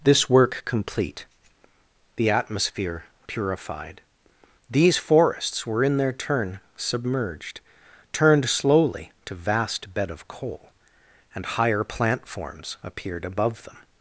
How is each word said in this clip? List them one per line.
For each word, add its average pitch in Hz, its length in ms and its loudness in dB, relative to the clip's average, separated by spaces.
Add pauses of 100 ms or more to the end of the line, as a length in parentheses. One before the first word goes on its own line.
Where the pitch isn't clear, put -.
This 139 240 4
work 127 380 4
complete, - 600 -4 (880)
the 110 160 2
atmosphere 101 720 -4 (240)
purified, 85 720 -8 (680)
these 165 300 4
forests - 720 2
were 113 160 0
in 139 140 2
their 135 160 0
turn 113 480 -4 (160)
submerged, 120 800 -6 (540)
turned 151 360 6
slowly 147 600 2 (140)
to 98 100 -10
vast 104 600 -4
bed 98 160 -2
of - 180 -12
coal, - 440 -12 (640)
and 92 120 -8
higher 110 360 0
plant - 440 -2
forms - 560 -12
appeared 87 420 -8
above 107 380 -2
them. - 160 -20 (220)